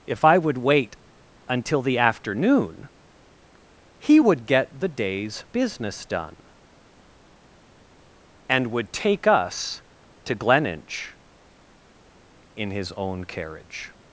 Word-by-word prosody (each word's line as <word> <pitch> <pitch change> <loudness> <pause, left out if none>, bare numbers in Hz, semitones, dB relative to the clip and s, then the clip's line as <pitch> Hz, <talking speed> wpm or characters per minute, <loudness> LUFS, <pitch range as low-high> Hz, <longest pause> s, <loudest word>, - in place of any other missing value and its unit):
If - - -1
I 160 +3 +9
would 155 -7 0
wait 135 -2 +2 0.5
until 125 +3 -1
the 130 -1 0
afternoon, 120 - +1 1.1
he 300 +1 +7
would 180 - +5
get 135 +1 +1
the 190 - -2
day's 105 - -5
business 210 - -4
done, - - -7 2.1
and 130 -3 +2
would 115 -6 -4
take 205 0 -1
us 210 -2 +1 0.4
to - - -3
Gleninch - - 0 1.4
in 105 -2 -6
his 95 -3 -7
own 95 -1 -7
carriage. 80 -3 -11
125 Hz, 100 wpm, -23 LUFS, 105-160 Hz, 2.1 s, I